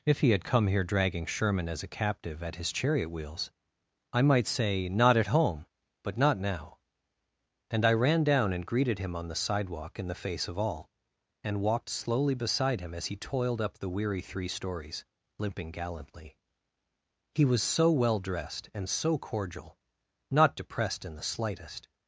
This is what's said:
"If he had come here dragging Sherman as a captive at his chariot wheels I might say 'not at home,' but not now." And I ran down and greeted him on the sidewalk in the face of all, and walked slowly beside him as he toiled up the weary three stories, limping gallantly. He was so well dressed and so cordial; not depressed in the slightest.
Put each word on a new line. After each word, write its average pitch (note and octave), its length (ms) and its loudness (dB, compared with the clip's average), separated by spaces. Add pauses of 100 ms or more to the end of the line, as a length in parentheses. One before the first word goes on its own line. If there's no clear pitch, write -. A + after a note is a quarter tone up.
"If D3 160 4
he C3 100 8
had G2 120 4
come A2 240 4
here F#2+ 160 2
dragging F2+ 420 0
Sherman F#2+ 440 0
as D#2+ 140 -4
a - 40 -10
captive F2 540 -4
at E2 140 -6
his E2+ 160 -6
chariot C3 380 0
wheels D#2 420 -6 (600)
I A#2+ 120 4
might C3+ 240 4
say G2 420 0
'not A#2 260 6
at A2+ 120 4
home,' G#2+ 400 2 (340)
but G2+ 160 -6
not B2+ 220 2
now." F2+ 400 -6 (920)
And A2 160 2
I A2+ 80 6
ran C#3+ 300 4
down C#3 280 4
and F2+ 140 -2
greeted B2 320 0
him F2+ 180 -4
on E2+ 120 -6
the E2 80 -8
sidewalk F2 640 -4
in F#2+ 80 -4
the F2+ 140 -6
face F2 260 -4
of F2 100 -6
all, G2 320 -4 (540)
and G2+ 180 -2
walked A2 280 -2
slowly C3+ 440 0
beside B2+ 480 -2
him E2+ 140 -8
as E2+ 100 -6
he G2+ 100 -4
toiled B2 460 -2
up G#2+ 160 -4
the F#2+ 120 -6
weary G2 320 -2
three F#2 260 -6
stories, E2+ 580 -6 (320)
limping G2 320 -4
gallantly. D#2+ 680 -10 (1000)
He D3+ 100 6
was B2 160 4
so E3 320 2
well A#2 300 4
dressed F2+ 520 -6
and F#2+ 160 -4
so D#3+ 280 0
cordial; F2+ 600 -6 (540)
not D3+ 240 4
depressed - 500 -4
in D#2+ 100 -6
the D2+ 80 -10
slightest. - 680 -6 (200)